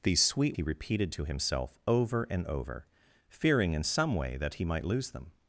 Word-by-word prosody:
These 90 -3 +6
sweet 145 +2 +3
he 90 - -4
repeated 80 +4 -2
to 75 - -5
himself 65 -3 -2
over 115 0 +2
and 90 -3 -3
over, 70 -5 -7 0.4
fearing 120 - +3
in 75 0 -2
some 155 - +2
way 65 -5 -3
that 75 +1 -4
he 95 - -4
might 80 -2 -2
lose 125 +6 -1
them. 85 - -14
85 Hz, 195 wpm, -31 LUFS, 75-115 Hz, 0.4 s, These